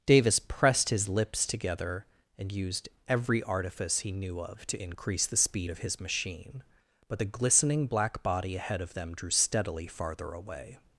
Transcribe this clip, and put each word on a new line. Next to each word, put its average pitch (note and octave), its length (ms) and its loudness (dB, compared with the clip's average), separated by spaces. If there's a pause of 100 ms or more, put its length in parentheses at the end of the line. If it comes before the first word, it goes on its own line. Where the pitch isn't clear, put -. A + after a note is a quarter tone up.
Davis C3 340 8
pressed - 500 2
his G2+ 180 2
lips G2+ 380 0
together F2+ 600 -4 (320)
and G2 140 -4
used F#2+ 380 -4 (180)
every A#2+ 360 2
artifice F#2 560 -2
he G#2 120 -4
knew F#2 280 -4
of F2+ 260 -10
to - 180 -6
increase F2+ 440 -2
the - 120 -2
speed F2 340 0
of E2 100 -8
his - 220 -6
machine, F2+ 640 -8 (460)
but G#2+ 120 -4
the A2+ 60 0
glistening C3 640 2
black G#2+ 360 0
body F#2 340 -2
ahead F2+ 240 -4
of F2 140 -8
them E2+ 200 -8
drew F2 160 -8
steadily E2+ 560 0
farther D#2+ 460 -8
away. F2+ 460 -12 (200)